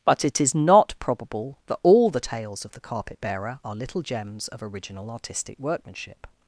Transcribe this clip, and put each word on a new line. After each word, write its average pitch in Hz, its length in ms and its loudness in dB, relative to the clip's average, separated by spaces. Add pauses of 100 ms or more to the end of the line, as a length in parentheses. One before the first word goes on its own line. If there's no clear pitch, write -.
But - 220 4
it 147 160 0
is 143 140 2
not 170 440 6
probable 117 680 -6
that - 160 -4
all 220 260 8
the 139 100 -2
tales 107 460 -8
of 104 60 -16
the - 80 -20
carpet - 420 -8
bearer 104 440 -6
are 104 100 -8
little 123 260 -6
gems 107 460 -8
of - 160 -12
original 98 480 -10
artistic - 480 -12
workmanship. - 680 -10 (200)